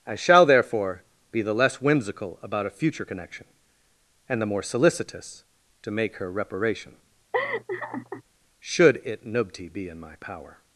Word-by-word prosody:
I - - -7
shall, 175 0 +8
therefore, 95 -2 +3 0.3
be 115 - -2
the 110 0 -3
less 130 +4 +2
whimsical 145 -1 -1
about 105 -1 -5
a - - -6
future 160 -2 -3
connection, - - -13 0.8
and 125 -4 -2
the 110 - -2
more 100 -1 -3
solicitous - - -1 0.4
to 110 - -10
make 110 -1 -3
her 95 -2 -8
reparation, 105 +1 -5 1.6
should - - +5
it 105 - -9
nubti 105 -7 -5
be 95 +1 -10
in 80 -1 -16
my 80 -1 -18
power. - - -15
105 Hz, 145 wpm, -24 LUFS, 95-120 Hz, 1.6 s, shall